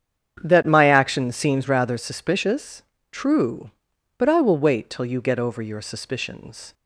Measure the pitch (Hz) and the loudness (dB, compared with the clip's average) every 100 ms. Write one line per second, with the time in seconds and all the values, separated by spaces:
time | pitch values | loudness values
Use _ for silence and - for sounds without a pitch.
0 | _ _ _ - 160 175 160 156 147 139 | _ _ _ -14 2 4 6 6 6 6
1 | 135 - 123 - 151 135 135 131 123 120 | 4 -2 -4 -2 -2 -2 0 0 0 -4
2 | - - - 190 190 269 - - _ _ | -8 -8 -4 -2 -2 -4 -6 -20 _ _
3 | _ - 269 302 123 - - _ _ _ | _ -6 0 0 0 -4 -16 _ _ _
4 | _ _ 247 339 247 156 147 117 - - | _ _ 2 2 2 2 2 0 -4 -10
5 | 123 127 120 120 120 117 110 107 - 120 | -6 -4 -2 -2 -4 -6 -10 -10 -12 -14
6 | - 127 - - 113 113 - _ | -10 -8 -8 -12 -18 -20 -20 _